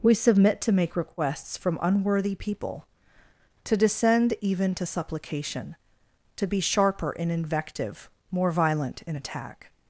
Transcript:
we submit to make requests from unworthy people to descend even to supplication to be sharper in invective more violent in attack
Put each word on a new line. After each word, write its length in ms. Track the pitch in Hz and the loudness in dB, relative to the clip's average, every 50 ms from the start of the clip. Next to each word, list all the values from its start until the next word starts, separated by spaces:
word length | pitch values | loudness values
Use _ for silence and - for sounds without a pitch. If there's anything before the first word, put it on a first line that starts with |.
| - | 6
we 100 | 226 233 | 6 4
submit 480 | - - 240 208 196 190 196 - - | 6 6 6 6 8 6 6 4 2
to 100 | - - | 0 2
make 260 | 202 185 180 165 - | 2 2 2 0 -2
requests 640 | 175 160 - _ - 156 135 143 - - - - - | -4 -4 -4 _ -4 -2 -2 -2 -6 -10 -12 -12 -4
from 200 | - 185 165 - | -2 -4 -2 0
unworthy 520 | - 180 196 202 190 202 202 196 190 202 202 | 0 0 0 2 2 0 0 0 0 -2 -6
people 520 | - - 208 208 - - 98 95 - - _ _ _ _ _ _ - _ _ _ _ _ _ _ _ _ | -6 -6 -6 -6 -6 -6 -8 -8 -10 -14 _ _ _ _ _ _ -20 _ _ _ _ _ _ _ _ _
to 100 | - 226 | 0 2
descend 580 | 196 220 214 - - - 226 226 233 240 233 226 - | 4 4 2 2 2 2 4 4 4 2 0 0 -2
even 340 | - 196 196 175 190 190 185 | -2 -2 0 0 0 -2 -2
to 100 | - 180 | -2 -6
supplication 920 | - - 175 160 - 160 151 - - 160 147 147 - - 127 - 143 156 _ _ _ _ _ _ _ _ _ _ _ _ | -4 -4 -6 -6 -4 -8 -8 -6 -6 -8 -6 -6 -6 -8 -8 -8 -10 -14 _ _ _ _ _ _ _ _ _ _ _ _
to 100 | - 196 | -6 -4
be 140 | 175 202 196 | -2 -2 -2
sharper 520 | 180 - - 208 196 196 190 - 180 147 | -2 0 2 2 2 2 2 0 -6 -6
in 180 | - - 170 170 | -4 -4 -4 -2
invective 800 | 170 165 165 151 160 151 - - _ - 127 101 - - - - _ _ _ _ | -2 -2 -2 -2 -4 -4 -4 -6 _ -6 -6 -6 -6 -12 -18 -20 _ _ _ _
more 220 | 185 180 185 180 | -2 0 0 0
violent 500 | 160 170 165 160 156 151 143 127 - - - - | 2 2 2 2 2 0 -2 -4 -6 -8 -10 -8
in 80 | 156 | -8
attack 580 | 143 - - - 131 123 123 123 _ - - _ _ _ | -8 -8 -10 -10 -10 -10 -12 -16 _ -20 -20 _ _ _